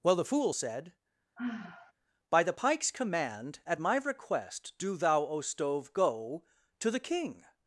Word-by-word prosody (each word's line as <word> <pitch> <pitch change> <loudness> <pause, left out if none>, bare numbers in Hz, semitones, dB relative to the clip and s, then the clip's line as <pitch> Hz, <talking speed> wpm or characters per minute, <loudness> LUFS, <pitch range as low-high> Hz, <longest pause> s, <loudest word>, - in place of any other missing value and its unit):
Well, 180 +2 +7
the 170 - 0
fool 285 +2 +2
said: - - -4 1.4
"By 165 +1 +8
the 180 +1 0
Pike's 295 - +2
command, 150 - -3
at 170 -2 -1
my 175 +10 +3
request, 275 0 -3
do 195 0 -3
thou, 155 -3 +5
O 155 0 -3
stove, 140 -1 -2
go 155 -2 +1 0.4
to 225 - +2
the 260 +2 -1
King!" 340 +4 -4
170 Hz, 150 wpm, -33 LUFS, -, 1.4 s, By